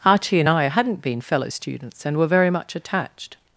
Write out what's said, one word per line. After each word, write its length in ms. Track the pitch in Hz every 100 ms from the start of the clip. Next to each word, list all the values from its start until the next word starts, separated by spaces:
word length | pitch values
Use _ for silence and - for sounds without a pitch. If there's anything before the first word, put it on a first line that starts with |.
Archie 360 | 196 196 - 180
and 100 | 156
I 200 | 165 139
hadn't 340 | 165 247 196
been 180 | 135 120
fellow 300 | - 139 127
students 580 | - - 127 127 - 147
and 100 | 147
were 100 | 160
very 240 | 185 180
much 260 | 180 - 175
attached. 640 | - 190 - - - - _